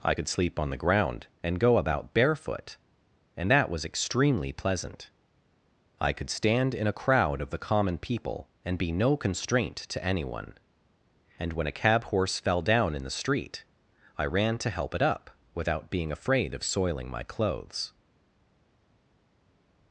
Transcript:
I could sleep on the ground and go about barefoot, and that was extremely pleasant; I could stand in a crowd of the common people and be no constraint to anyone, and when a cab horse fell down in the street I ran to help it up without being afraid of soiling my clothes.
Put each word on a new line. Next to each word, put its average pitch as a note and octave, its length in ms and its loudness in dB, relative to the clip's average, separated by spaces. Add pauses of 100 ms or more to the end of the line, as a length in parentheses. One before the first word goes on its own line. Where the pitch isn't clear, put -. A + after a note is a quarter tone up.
I D#2 120 2
could D#2 160 -2
sleep F2 300 0
on D2+ 120 0
the C#2 60 -4
ground E2 500 2 (160)
and F2 160 -2
go A#2 180 6
about D2 380 0
barefoot, - 640 0 (600)
and F2+ 140 0
that C#3 200 4
was D#2+ 140 -4
extremely A2 680 0
pleasant; - 580 -4 (880)
I D2 140 2
could - 180 -6
stand B2+ 420 2
in G#2+ 140 -2
a G#2 120 -2
crowd E2+ 420 2
of D2 100 -4
the E2 80 -4
common G2 400 0
people - 500 -6 (160)
and F2+ 140 -2
be E2+ 140 -2
no A#2+ 240 4
constraint G#2+ 580 0
to - 300 -10
anyone, B1 500 -2 (840)
and E2+ 160 -4
when D#2 140 -2
a - 140 -6
cab A2+ 240 4
horse F#2+ 340 0
fell F2+ 240 0
down G#2 320 2
in C2+ 80 -4
the C2+ 80 -8
street - 540 -4 (520)
I D2+ 100 -2
ran G#2+ 320 2
to A2+ 120 -2
help E2+ 240 -4
it F2 80 0
up - 280 0 (220)
without D#2+ 380 -2
being E2 220 -2
afraid F2 420 0
of - 80 -8
soiling D2+ 480 -2
my A#1+ 140 -6
clothes. - 680 -4 (2000)